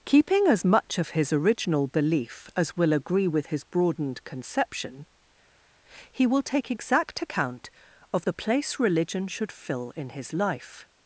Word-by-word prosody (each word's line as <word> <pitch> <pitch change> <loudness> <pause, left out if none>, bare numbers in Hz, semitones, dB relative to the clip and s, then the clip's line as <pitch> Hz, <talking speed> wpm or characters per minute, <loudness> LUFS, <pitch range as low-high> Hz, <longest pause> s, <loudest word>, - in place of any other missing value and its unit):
Keeping 375 +8 +6
as 230 - +4
much 205 +2 +4
of 170 - -1
his 155 -3 0
original 155 -3 +2
belief 150 -3 -1
as 175 -4 0
will 170 -3 +3
agree 180 +6 +1
with 155 -4 0
his 150 -3 -4
broadened 165 -7 -1
conception, 130 +2 -5 1.0
he 260 - +3
will 270 +3 +3
take 270 -1 -2
exact 260 +8 0
account 125 - -3 0.4
of - - -1
the - - -1
place 270 +5 -1
religion 190 -2 +1
should 215 +3 -5
fill 125 -6 -7
in 145 -5 -8
his 135 +3 -10
life. 190 +1 -3
170 Hz, 150 wpm, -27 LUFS, 145-225 Hz, 1.0 s, Keeping